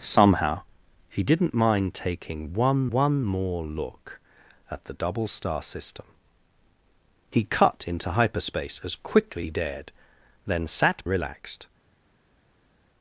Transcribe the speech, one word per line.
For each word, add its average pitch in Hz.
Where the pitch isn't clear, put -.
Somehow, 85
he -
didn't 160
mind 107
taking 80
one 131
one 139
more 92
look 78
at -
the -
double 101
star 78
system. -
He 110
cut -
into 85
hyperspace 90
as 90
quickly -
he 80
dared; 73
then 85
sat -
relaxed. 85